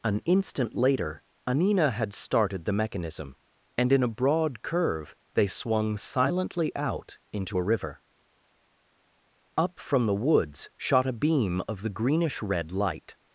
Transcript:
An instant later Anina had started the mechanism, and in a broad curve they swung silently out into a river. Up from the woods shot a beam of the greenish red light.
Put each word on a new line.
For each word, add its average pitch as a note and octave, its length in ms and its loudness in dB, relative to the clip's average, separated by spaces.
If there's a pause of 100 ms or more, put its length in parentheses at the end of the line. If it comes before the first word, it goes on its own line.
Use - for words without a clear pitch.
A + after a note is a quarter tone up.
An G#2+ 220 0
instant E3+ 500 0
later A#2+ 480 0 (240)
Anina D#3+ 440 2
had G#2 220 -4
started G2 520 0
the G2+ 80 0
mechanism, E2+ 640 -4 (420)
and B2 160 2
in C3+ 80 4
a B2 60 2
broad C#3 540 0
curve G2+ 540 -2 (200)
they G#2+ 120 4
swung G#2+ 500 0
silently E3 800 0
out - 440 -4 (120)
into F#2+ 280 -2
a F2+ 80 2
river. F2 380 -2 (1600)
Up F3 220 -2
from B2 260 2
the G#2 80 2
woods G2+ 600 2
shot B2+ 300 2
a C3 80 -2
beam A2+ 540 2
of G2 140 -6
the G#2+ 80 -4
greenish C3+ 520 0
red F2 320 -2
light. F#2 420 -2 (180)